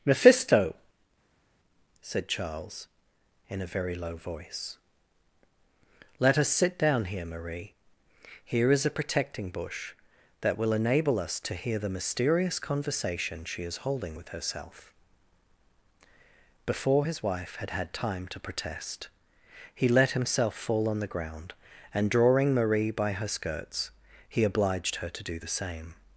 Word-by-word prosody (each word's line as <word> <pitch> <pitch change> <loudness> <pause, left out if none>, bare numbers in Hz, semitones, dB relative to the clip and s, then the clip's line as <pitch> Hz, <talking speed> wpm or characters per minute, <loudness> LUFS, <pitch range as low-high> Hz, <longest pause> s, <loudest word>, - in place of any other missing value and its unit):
Mephisto! 250 - +8 1.2
said - - -4
Charles, - - -5 0.6
in 95 -1 -6
a 90 -1 -8
very 90 -2 -3
low 85 -1 -7
voice. 85 -1 -8 1.4
"Let 135 +3 +6
us 150 - +4
sit 180 0 +3
down 140 -9 +3
here, 90 -2 -6
Marie; 85 +1 -9 0.7
here 120 +2 +2
is 140 0 +5
a 150 +1 -1
protecting 140 - -2
bush, - - -7 0.5
that - - +1
will 110 0 +1
enable 125 +3 +3
us 85 - -3
to - - -5
hear 110 +5 -3
the 100 -2 -4
mysterious 160 - +1
conversation 140 - -3
she 90 - -6
is 85 +7 -7
holding 120 -13 -4
with 85 - -15
herself" - - -7 1.7
Before 140 +2 +2
his 160 0 -3
wife 90 -4 -4
had - - -7
had - - -4
time 90 -1 -4
to - - -10
protest, - - -7 0.7
he 130 - +2
let 130 +2 +6
himself 125 -3 +1
fall 110 -1 -1
on 105 -1 -1
the 105 - -3
ground, 80 -1 -8 0.4
and, 105 0 +1
drawing 130 +4 +6
Marie 110 -2 +2
by 105 -1 -1
her 105 +2 -4
skirts, - - -4 0.4
he 115 - +2
obliged 95 -3 +1
her - - -6
to - - -10
do 80 -1 -6
the - - -3
same. 85 -3 -7
110 Hz, 140 wpm, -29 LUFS, 90-135 Hz, 1.7 s, Mephisto